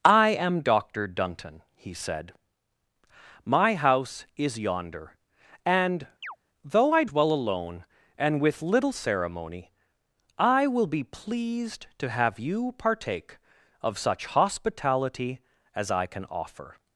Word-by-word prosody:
"I 215 +1 +9
am 180 -4 +1
Doctor 105 -4 +2
Dunton," 90 -4 -6
he - - -14
said. - - -7 1.1
"My 220 +1 +5
house 130 - +2
is 145 -5 -2
yonder 90 -6 -6 0.5
and, 180 -5 +2 0.5
though 225 - +4
I 325 -1 +6
dwell 155 - +2
alone, 90 - -3 0.3
and 150 0 +1
with 155 +1 +2
little 255 - +2
ceremony, 85 - -4 0.7
I 265 +3 +5
will 245 -5 +2
be 155 -3 -2
pleased 235 - -6
to 140 - -3
have 120 -2 +1
you 215 - -3
partake 225 - -2 0.5
of - - -3
such - - -1
hospitality 130 - 0 0.4
as 105 -1 -3
I 90 0 +1
can 95 +1 -11
offer." - - -10
145 Hz, 120 wpm, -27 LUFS, -, 1.1 s, I